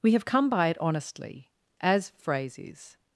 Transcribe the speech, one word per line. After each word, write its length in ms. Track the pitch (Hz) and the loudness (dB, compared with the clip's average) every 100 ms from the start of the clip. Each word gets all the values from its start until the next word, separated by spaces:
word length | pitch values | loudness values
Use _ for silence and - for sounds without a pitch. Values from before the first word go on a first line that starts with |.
We 120 | 226 | 4
have 120 | 226 | 2
come 240 | - 262 277 | 2 0 2
by 200 | 214 165 | 2 2
it 80 | 165 | 2
honestly, 720 | 165 156 - - - 131 - _ _ _ | 0 -2 -4 -14 -14 -14 -20 _ _ _
as 320 | 180 196 185 _ | 2 2 0 _
phrase 400 | - 139 135 - | -4 -4 -4 -12
is. 400 | - - - - _ | -16 -16 -20 -20 _